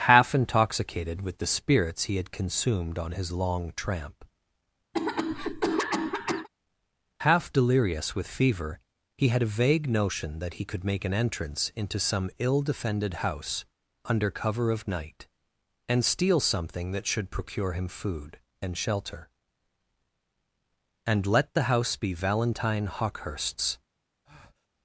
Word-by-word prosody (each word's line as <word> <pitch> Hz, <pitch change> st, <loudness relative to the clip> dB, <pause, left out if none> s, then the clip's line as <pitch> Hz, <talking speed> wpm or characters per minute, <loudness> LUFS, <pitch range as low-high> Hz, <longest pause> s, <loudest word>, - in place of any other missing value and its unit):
Half 125 Hz, +1 st, +10 dB
intoxicated 110 Hz, -, +1 dB
with 95 Hz, -2 st, -6 dB
the -, -, -4 dB
spirits 80 Hz, -1 st, +3 dB
he 100 Hz, -, -2 dB
had 95 Hz, 0 st, -4 dB
consumed 90 Hz, -2 st, -1 dB
on 85 Hz, -1 st, -4 dB
his 90 Hz, 0 st, -5 dB
long 90 Hz, -2 st, -2 dB
tramp, 85 Hz, -8 st, -6 dB, 3.0 s
half 165 Hz, +2 st, +5 dB
delirious 125 Hz, -, +3 dB
with -, -, -3 dB
fever, 95 Hz, -11 st, 0 dB, 0.3 s
he 135 Hz, -, +3 dB
had 125 Hz, +1 st, +3 dB
a 110 Hz, -2 st, -2 dB
vague 145 Hz, +4 st, +4 dB
notion 95 Hz, -8 st, -1 dB
that 85 Hz, -1 st, -6 dB
he 100 Hz, -, -6 dB
could 90 Hz, -, -7 dB
make 100 Hz, 0 st, -2 dB
an 95 Hz, -, 0 dB
entrance 100 Hz, -9 st, -1 dB
into 105 Hz, -1 st, -3 dB
some 95 Hz, -1 st, +1 dB
ill 130 Hz, +4 st, +2 dB
defended 105 Hz, -, -2 dB
house -, -, -2 dB, 0.4 s
under 110 Hz, -3 st, +1 dB
cover 115 Hz, +3 st, -1 dB
of 110 Hz, -1 st, -3 dB
night, 80 Hz, -5 st, -7 dB, 0.6 s
and 120 Hz, 0 st, +3 dB
steal 180 Hz, +4 st, +4 dB
something 90 Hz, -2 st, 0 dB
that 100 Hz, 0 st, -4 dB
should 100 Hz, -4 st, 0 dB
procure 95 Hz, 0 st, -4 dB
him 90 Hz, +1 st, -4 dB
food 80 Hz, -5 st, -7 dB, 0.2 s
and 90 Hz, -2 st, -5 dB
shelter. 100 Hz, +1 st, -3 dB, 1.8 s
And 105 Hz, -3 st, +2 dB
let 105 Hz, +4 st, +4 dB
the 165 Hz, -6 st, +2 dB
house 120 Hz, -1 st, +2 dB
be 95 Hz, -5 st, -3 dB
Valentine 110 Hz, +3 st, 0 dB
Hawkehurst's 80 Hz, -, -2 dB
100 Hz, 130 wpm, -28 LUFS, 90-120 Hz, 3.0 s, Half